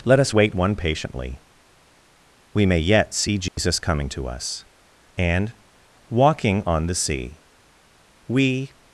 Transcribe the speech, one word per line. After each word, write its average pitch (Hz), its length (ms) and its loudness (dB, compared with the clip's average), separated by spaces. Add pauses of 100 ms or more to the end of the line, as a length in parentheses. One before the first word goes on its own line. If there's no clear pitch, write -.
Let 135 160 6
us 131 160 0
wait 107 240 4
one 95 220 0
patiently. 67 640 -6 (1120)
We 104 120 2
may 90 140 4
yet 95 340 2
see - 240 -2
Jesus 92 420 -4
coming 71 300 -2
to 65 180 -8
us, - 380 -10 (520)
and" 92 360 0 (560)
walking 117 560 2
on 82 220 0
the 90 80 -4
sea." 65 420 -6 (920)
We 131 480 -2 (180)